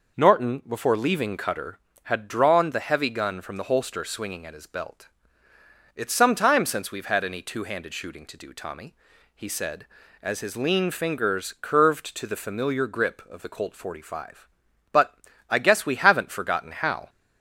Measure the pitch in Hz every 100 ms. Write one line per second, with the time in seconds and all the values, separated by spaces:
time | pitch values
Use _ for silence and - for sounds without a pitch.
0 | _ - 160 208 123 127 - 117 135 110
1 | 131 180 110 95 - 80 71 - _ _
2 | - 117 104 117 139 170 170 120 - 147
3 | 139 113 104 95 - 98 - 131 - 90
4 | 78 - 104 90 82 78 - 87 80 _
5 | - _ _ _ _ _ _ _ _ -
6 | 117 - 247 233 220 285 165 110 98 98
7 | - 101 95 90 - 113 101 98 82 -
8 | 90 76 76 80 69 - 80 71 127 _
9 | _ _ _ _ 107 - 85 78 - -
10 | - _ 95 107 104 117 143 185 180 -
11 | 165 139 107 95 - - - 147 156 151
12 | - - 110 104 - 101 135 131 127 110
13 | 101 - - - - - 101 - 95 80
14 | - 80 - - _ _ _ _ _ 147
15 | - _ _ _ _ 120 143 208 - 127
16 | 185 160 95 - 98 87 - - 156 -
17 | - _ _ _